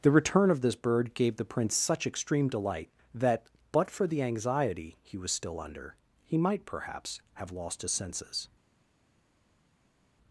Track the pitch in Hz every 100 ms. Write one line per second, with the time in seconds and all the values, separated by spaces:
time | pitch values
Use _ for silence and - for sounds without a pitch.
0 | 147 151 151 185 196 147 123 - 120 117
1 | 120 - 120 113 107 - 110 - - 160
2 | 127 - - 147 135 117 98 82 85 _
3 | _ 117 123 117 - _ _ 151 - -
4 | 185 156 123 113 117 139 131 87 82 -
5 | - 98 90 - 92 82 78 73 71 -
6 | _ _ _ 160 180 208 - 78 - -
7 | - - _ - 95 90 85 - 90 -
8 | 90 - - - - _ _ _ _ _
9 | _ _ _ _ _ _ _ _ _ _
10 | _ _ _